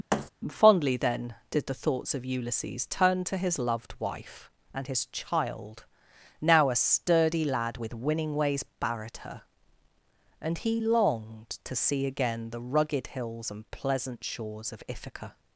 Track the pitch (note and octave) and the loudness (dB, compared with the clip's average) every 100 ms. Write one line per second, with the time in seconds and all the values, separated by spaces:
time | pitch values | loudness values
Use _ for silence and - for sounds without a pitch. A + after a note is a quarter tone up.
0 | - - - _ D3+ - G#3+ G3 C#3 B2+ | 0 -2 -2 _ -8 8 8 8 4 2
1 | C3 A#2+ A#2+ - _ D3+ C#3+ F3+ - B2+ | 2 0 -6 -10 _ -2 0 -2 0 0
2 | - C3+ B2+ B2+ A#2+ - G#2 G#2+ - - | -2 -6 -2 -4 -2 -4 -6 -6 -6 2
3 | F#3 F#3 F3+ F#3 F3+ E3+ A#2+ A#2 - - | 4 4 -2 -2 -2 0 0 -2 -4 -6
4 | G#2 A2+ - - - _ _ C3+ C3+ B2+ | -4 -6 -12 -18 -20 _ _ -6 -4 -4
5 | - - - E3 B2 A2+ G#2+ G#2+ - _ | -6 -10 -2 -2 -2 -6 -12 -14 -20 _
6 | _ - - _ D#3 E3 C#3 A#2+ - - | _ -20 -20 _ 4 6 6 2 0 0
7 | - E3 D#3+ E3 D3+ B2+ A#2 A#2 A2+ A#2 | 4 6 6 2 0 0 -2 -4 -6 -2
8 | C3+ D#3 D#3 D3 D3 C#3 - _ A2+ A#2 | 0 0 -2 0 0 0 -6 _ -4 -4
9 | A2 - - A#2 _ _ _ _ _ _ | -6 -12 -12 -12 _ _ _ _ _ _
10 | _ _ _ _ D#3 E3+ A3+ A3+ A3 A#3 | _ _ _ _ -4 -2 0 0 2 4
11 | F#3+ A#2 A2 A2 A2+ - - B2+ - C#3 | 4 2 -6 -14 -12 -12 -6 -4 0 0
12 | C3+ C3 B2 A#2 A2+ A#2 B2 D3 D3+ C#3+ | 0 0 -2 0 -4 -6 0 2 2 0
13 | - C3 A2+ A#2 A2+ G#2+ - - C3+ C3+ | -4 -6 -6 -6 -8 -10 -12 -6 -2 -2
14 | C3+ A#2+ - - A2 G#2+ A2 A2 - G#2+ | -2 -8 -8 -6 -6 -6 -8 -10 -8 -8
15 | - - G2+ _ _ | -10 -10 -12 _ _